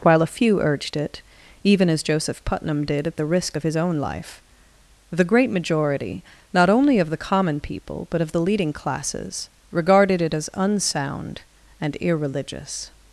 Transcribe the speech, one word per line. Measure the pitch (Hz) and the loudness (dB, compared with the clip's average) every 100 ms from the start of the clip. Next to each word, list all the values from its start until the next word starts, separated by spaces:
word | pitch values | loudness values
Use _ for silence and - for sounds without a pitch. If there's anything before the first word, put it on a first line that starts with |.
While | 170 160 | 6 6
a | 165 | 4
few | - 233 196 | 2 2 4
urged | 156 139 - 151 | 2 -2 -4 -6
it, | 151 - - - - - | -6 -8 -20 -20 -20 -2
even | 202 196 180 | 2 4 4
as | 160 | 2
Joseph | - 156 - - | 0 -2 -2 -6
Putnam | - 190 - 147 | -4 -4 -2 -4
did, | 147 143 156 | -2 -2 -4
at | - | -4
the | |
risk | 151 180 - | 0 0 -2
of | 156 | -4
his | 160 160 | -2 -2
own | 175 156 | -2 -2
life, | 107 71 - - _ _ _ _ _ _ _ | -4 -8 -12 -18 _ _ _ _ _ _ _
the | 165 | -2
great | 175 233 254 | 2 4 2
majority | 190 160 156 147 139 110 139 - - _ | 0 -2 0 0 -2 -4 -10 -12 -20 _
not | 185 180 | 2 4
only | 226 285 233 | 6 4 4
of | 160 | 2
the | 156 | -4
common | - 196 185 147 | 0 0 2 -2
people | - - - 73 175 | -6 -10 -10 -10 -4
but | 170 | -4
of | 160 | -2
the | 170 | 0
leading | 170 214 156 | 0 0 -2
classes, | 147 147 139 139 - 185 - - _ _ | -4 -6 -6 -6 -8 -10 -12 -14 _ _
regarded | 175 165 196 196 185 | -2 4 6 6 2
it | 165 | 0
as | 156 151 | -2 -6
unsound | - 190 208 - 156 139 - - - - _ _ - | -2 0 0 0 -2 -4 -6 -10 -12 -18 _ _ -6
and | 151 - | -6 -2
irreligious. | 175 165 147 139 131 - 147 - - - _ | -2 0 -2 -4 -6 -12 -12 -12 -14 -20 _